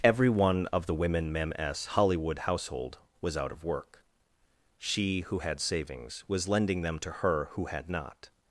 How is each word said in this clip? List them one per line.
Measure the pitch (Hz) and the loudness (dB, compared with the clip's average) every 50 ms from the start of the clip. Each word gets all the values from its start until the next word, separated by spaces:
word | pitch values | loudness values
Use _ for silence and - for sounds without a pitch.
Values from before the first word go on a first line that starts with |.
| - | 6
Every | 117 113 123 127 127 | 6 6 6 4 4
one | 113 101 98 95 92 92 90 - - | 6 6 6 6 6 4 0 0 0
of | 90 85 | -2 0
the | - 82 | 0 0
women | 78 85 85 82 82 82 78 | 0 2 2 2 2 0 0
Mem | 78 80 80 80 80 | -2 -2 -2 -2 -4
s | - 78 73 73 - - | -4 -4 -4 -4 -6 -8
Hollywood | - - 104 104 95 90 82 80 80 78 71 | -2 2 4 4 4 4 2 0 -2 -4 -2
household | - - 90 82 - - 71 64 64 64 - - _ _ _ _ | -2 -2 -2 -2 -2 -6 -6 -6 -6 -8 -10 -16 _ _ _ _
was | - 87 76 | -6 -4 -2
out | 76 67 65 | -2 -4 -6
of | 69 76 80 | -8 -6 -4
work. | 82 78 65 - _ - - _ _ _ _ _ _ _ _ _ _ _ _ _ _ _ _ | -4 -4 -4 -4 _ -20 -20 _ _ _ _ _ _ _ _ _ _ _ _ _ _ _ _
She | - - - 110 101 95 95 92 | -6 -4 -2 0 0 0 0 -2
who | 87 - 101 92 | -2 -4 -4 -4
had | - 82 76 73 | -2 -4 -4 -2
savings | - - 87 82 73 69 67 62 60 60 - - - | -2 -2 -2 -2 -2 -4 -10 -12 -12 -12 -14 -14 -4
was | - 98 92 87 | -2 -2 -2 2
lending | 95 101 104 107 95 95 90 | 2 2 4 4 2 2 0
them | 85 82 80 78 | 0 -2 -2 -4
to | - 87 | -6 -8
her | - - - 95 82 76 71 - | -6 0 2 2 2 2 0 -4
who | - - 90 | -4 -6 -6
had | - - 76 - | -4 -6 -8 -6
not. | 85 90 82 71 - - _ - - _ _ _ _ | -4 -6 -6 -6 -8 -14 _ -20 -20 _ _ _ _